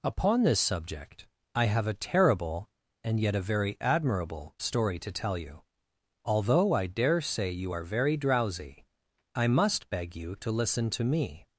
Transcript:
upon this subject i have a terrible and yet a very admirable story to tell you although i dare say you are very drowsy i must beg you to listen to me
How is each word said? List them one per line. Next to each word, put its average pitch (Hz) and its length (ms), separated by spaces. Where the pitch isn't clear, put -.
upon 220 380
this 151 180
subject 82 680
i 120 120
have 107 200
a 107 80
terrible 98 720
and 113 160
yet 107 160
a 101 60
very 104 380
admirable 92 800
story 107 400
to 95 140
tell 95 260
you 76 240
although 117 480
i 98 140
dare 131 340
say 101 300
you 90 200
are 87 140
very 123 320
drowsy 117 680
i 120 120
must 170 420
beg 87 260
you 85 200
to - 160
listen 113 400
to - 120
me 120 440